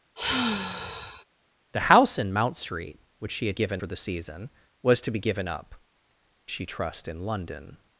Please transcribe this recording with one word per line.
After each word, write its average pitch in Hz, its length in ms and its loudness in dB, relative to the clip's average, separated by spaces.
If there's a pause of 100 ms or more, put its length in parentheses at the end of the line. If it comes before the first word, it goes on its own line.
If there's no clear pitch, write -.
(1700)
The 104 180 4
house 247 260 8
in 98 160 0
Mount 113 240 2
Street, - 420 -8 (200)
which 107 120 -6
she - 160 -2
had 98 80 -2
given 98 300 0
for 92 80 -6
the 90 100 -8
season, 85 540 -4 (320)
was 123 180 6
to - 100 0
be 110 80 0
given 101 300 0
up; - 260 -6 (760)
she - 160 -4
trust - 420 -4
in 80 120 -8
London? 87 580 -6 (220)